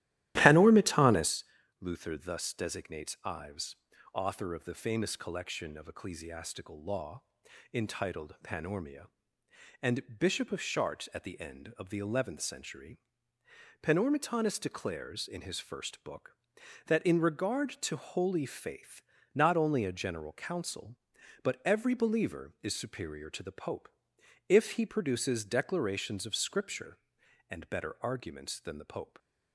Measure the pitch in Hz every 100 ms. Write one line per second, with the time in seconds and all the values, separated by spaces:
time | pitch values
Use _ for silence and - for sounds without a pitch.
0 | _ _ _ - - 156 214 214 - -
1 | 135 95 76 - - _ _ _ 90 85
2 | - 78 87 85 - - 87 87 - 78
3 | 76 - 101 80 73 73 - - _ -
4 | - - 95 - 95 82 - - 113 113
5 | 104 - - 87 90 - 82 76 78 -
6 | 98 80 82 82 85 - - 78 80 98
7 | 76 104 _ _ - - - 123 107 -
8 | 95 85 78 - - 87 82 101 73 69
9 | - _ _ _ _ - - - 127 123
10 | - 107 180 - 247 196 - - 92 73
11 | - - 95 - 80 67 - - 95 104
12 | 101 123 120 73 - 65 - - 69 -
13 | _ _ _ _ _ - - _ - 160
14 | 254 294 - 240 220 - - - 104 78
15 | 64 85 - 90 95 - - 67 - -
16 | - 71 - _ _ - - - - 160
17 | 175 165 165 147 190 262 285 - - 151
18 | - - 185 180 135 - - 69 - -
19 | _ _ _ 139 156 170 156 143 95 92
20 | 98 82 76 - - 175 - - - 120
21 | _ _ - - 131 - - 214 254 247
22 | 226 226 143 69 67 _ 110 - 113 -
23 | 82 76 76 - 90 - - - - _
24 | _ _ - _ _ 196 - - 220 -
25 | 156 120 - 120 104 120 - 180 107 98
26 | - 101 113 - - 190 - - - -
27 | _ _ _ _ _ 87 - 92 78 -
28 | 120 127 87 69 69 - - 76 - -
29 | - - _ _ _